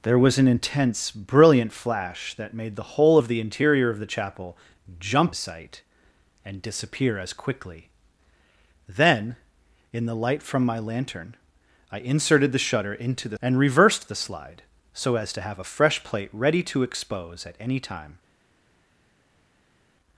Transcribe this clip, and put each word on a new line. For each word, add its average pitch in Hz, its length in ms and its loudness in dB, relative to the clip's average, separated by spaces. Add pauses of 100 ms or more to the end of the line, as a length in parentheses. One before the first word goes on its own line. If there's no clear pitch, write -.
There 120 160 4
was 131 200 6
an 131 80 6
intense, 123 640 0
brilliant 127 600 6
flash, 95 640 -6
that 110 180 -10
made 110 200 -8
the 104 80 -10
whole 156 340 6
of 135 120 6
the 117 140 -2
interior 131 480 2
of 107 100 -4
the 107 60 -8
Chapel 98 520 -8 (440)
jump 131 340 2
sight, - 480 -12 (640)
and 98 180 -12
disappear 110 560 -4
as 92 140 -10
quickly. - 560 -10 (1000)
Then, 120 460 2 (580)
in 117 140 -4
the 117 80 -4
light 123 260 -2
from 127 240 -2
my 117 140 -2
lantern, 110 560 -8 (560)
I 101 80 -10
inserted 139 540 2
the 131 60 0
shutter 104 340 -2
into 120 360 -6
the 104 120 -8
and 127 180 0
reversed 143 500 4
the 104 60 -10
slide, 76 480 -12 (300)
so 120 240 -2
as 107 160 -6
to 101 80 -8
have 101 180 -10
a 92 60 -12
fresh - 400 0
plate 98 280 -6
ready 151 320 0
to 135 180 -2
expose 87 640 -8
at 85 120 -18
any 127 220 -4
time. 80 340 -12 (2000)